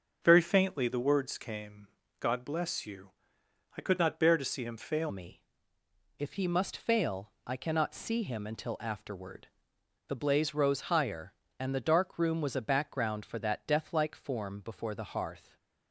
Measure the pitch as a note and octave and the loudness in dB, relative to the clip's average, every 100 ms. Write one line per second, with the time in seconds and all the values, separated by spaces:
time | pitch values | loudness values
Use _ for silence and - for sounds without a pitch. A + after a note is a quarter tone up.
0 | _ _ - E3+ E3 F#3+ F#3+ D3+ B2 B2 | _ _ 8 8 8 2 2 0 -2 0
1 | C3 C#3+ B2+ - - G#2+ G#2 G#2 G2+ _ | 2 2 0 -10 -8 -8 -8 -16 -20 _
2 | _ _ B2+ B2 B2+ D#3 F3 - A2 F#2+ | _ _ -2 -2 -2 -4 -4 -6 -8 -12
3 | G2 _ _ _ _ _ _ - - F3+ | -14 _ _ _ _ _ _ -8 -2 2
4 | E3 - E3 E3 C3+ - A#2 A2+ - D#3 | 0 4 4 6 0 -4 -6 -8 -4 -2
5 | D#3+ F#2+ F2+ - _ _ _ _ _ _ | -2 -6 -10 -16 _ _ _ _ _ _
6 | _ _ D3 - F3+ F3 G3 - - A3+ | _ _ -6 -2 0 0 0 -4 0 2
7 | C#3 F#2+ G#2+ _ - C3 E3 D#3+ D3+ - | 2 -2 -8 _ -8 -4 -2 0 0 -4
8 | - A3+ F3+ A2+ G#2 A2 B2 G#2+ A2+ G#2 | -4 -2 -2 -4 -4 -6 -6 -4 -4 -6
9 | - F#2+ F2+ - - _ _ _ _ _ | -6 -10 -8 -12 -18 _ _ _ _ _
10 | _ B2+ D3 C#3+ D#3 D3 C#3 C#3 - E3+ | _ -2 2 2 2 2 2 2 0 0
11 | B2+ E2 D#2+ _ _ _ C3+ C3+ C#3 E3 | 0 -4 -10 _ _ _ -2 -2 4 2
12 | F#3 - E3 E3 D3 C3 A2+ C#3 D3+ - | 2 0 0 2 0 -2 0 0 0 -2
13 | A2 G#2+ - A2+ G#2+ G#2+ - D3+ - D#3+ | 0 -2 -6 -4 -2 -2 0 0 2 0
14 | D3+ - - A#2+ G2+ G2+ G2+ - A2+ G#2 | 0 -4 -6 -4 -4 -6 -8 -6 -6 -4
15 | G#2 A2+ E2+ F2 - _ _ _ _ | -4 -4 -4 -8 -20 _ _ _ _